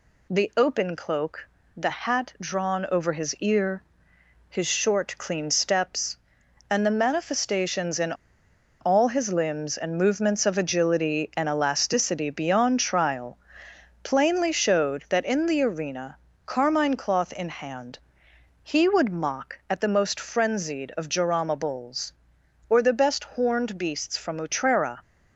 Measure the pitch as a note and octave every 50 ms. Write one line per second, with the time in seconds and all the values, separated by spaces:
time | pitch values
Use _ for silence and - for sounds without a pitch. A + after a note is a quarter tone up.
0 | _ _ _ _ _ _ F#3 G3 G3+ - _ A3+ B3 D4 C4 - F#3+ F3+ E3+ -
1 | - - D#3+ D3 D3 D#3+ - - - _ _ _ _ _ _ E3+ E3 E3+ D3+ -
2 | - A#3 B3 B3+ B3 - - _ F3 - F#3 F#3+ F#3+ F#3+ F#3+ F#3+ F#3+ - F#3 F3+
3 | D#3+ E3+ D#3 D#3+ D#3 D3+ - - G3+ G#3 G#3+ G#3 F#3+ F#3+ F#3+ F#3 _ _ _ _
4 | _ _ _ _ _ _ _ _ _ _ - F#3+ F3 - - - - A3+ G3+ G3+
5 | F#3+ - - _ - - F3 D#3 D3+ D3+ D3 - - - G3 F#3 F#3 F#3 - -
6 | - - - _ _ _ _ _ _ _ _ _ _ _ G3+ G3+ G#3 G#3 G#3+ A3
7 | A3+ B3 C#4 - - - C#4+ - - - G#3 F#3+ F#3 F3+ - G3 F3+ F3 D#3+ E3
8 | E3+ E3 - - _ _ _ _ _ _ _ _ _ _ _ _ _ F3+ F#3 G#3
9 | A#3 B3 A3+ C#4 B3 G#3 F#3 E3+ D#3+ D#3 D3+ D3+ D3+ D3 - - - E3 E3 E3+
10 | F3+ G#3 G3+ G3+ G#3+ G#3 G#3 G3+ - G#3 F#3 G3 F#3 E3 F3 F3 E3+ E3+ E3+ E3
11 | D#3+ D#3 D3+ D3+ D#3 - - E3 D#3+ D3+ D3 D3 D3 C#3+ C#3+ - - - A#3 B3
12 | - - F3 D3 D#3 C#3+ C#3+ - D#3 E3 F#3 G#3+ A#3+ B3+ B3+ B3 - - - F3+
13 | E3 D3 C3+ B2 B2 B2 - _ _ _ - - - - - - - _ _ _
14 | _ - C4+ C4+ C#4+ D#4+ F4 F4+ F4 E4 D#4 - - - F#3+ E3 D3+ C#3 C#3 C#3+
15 | - _ F#3+ F3+ F3 - B3 D4 D#4+ E4+ D#4+ D4 C#4 A#3 F3 D#3 D#3 C#3+ C3 B2+
16 | C3 C3+ - _ _ _ _ _ _ - - B3 C4+ D4+ D#4 D4+ D4+ C#4+ C4+ -
17 | - - F#3+ F3+ F3 - - - F3+ E3 - - D3 C#3 C3+ B2+ B2 B2 B2+ -
18 | _ _ _ _ _ - - - - _ _ _ _ - - D4+ E4+ F#4 G4+ F#4+
19 | C#4+ G#3 F3+ E3+ D#3+ C#3+ C3+ C3 - _ - - _ _ F#3+ - - G#3 G3+ G3+
20 | G3+ G3 - - - - - A#3 A3+ A3 A3 G#3 E3+ D#3 D3 C3+ C3+ B2+ - -
21 | D#3+ D3+ - F3+ F3 E3+ E3+ E3 E3 D#3+ D3+ C#3 D#3+ D3+ C3+ B2+ A#2+ A#2+ B2+ -
22 | - - _ _ _ _ _ _ _ _ _ _ _ _ A3 A#3+ A3+ B3+ A#3+ A3+
23 | C#4 C#4+ C#4 - - - - B3 B3 A#3+ A#3 A#3+ A#3+ A#3 G3+ F3 F3+ D#3+ D3 -
24 | - - - - - - D#3+ D#3+ D#3+ D#3 - - - C4+ B3+ G3+ D#3 B2+ A#2+ -
25 | _ _ _ _ _ _ _